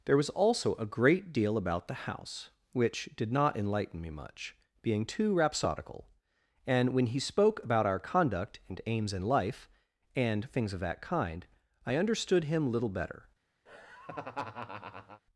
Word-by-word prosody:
There 140 - +6
was 145 0 +2
also 225 +5 +3
a 115 - -5
great 155 - +4
deal 110 -5 +1
about 85 -4 -2
the - - -8
house, - - -8 0.2
which 120 -2 0
did 115 -4 -3
not 145 -1 +3
enlighten 100 -4 -2
me 85 - -9
much, 75 -3 -11 0.3
being 110 -1 0
too 215 - 0
rhapsodical, 155 -3 0 0.6
and 125 -1 +3
when 130 -1 +4
he 120 +5 -2
spoke 205 - +3
about 115 -3 +3
our 95 -1 +1
conduct - - 0
and 95 - -10
aims 110 -2 -1
in 95 - -4
life, - - 0 0.5
and 115 -1 0
things 110 -8 -2
of 95 - -6
that - - -4
kind, 85 +2 -3 0.4
I 125 +4 0
understood 185 -3 +2
him 150 -4 +1
little 120 +1 0
better. 85 -9 -7
115 Hz, 150 wpm, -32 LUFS, 100-145 Hz, 0.6 s, There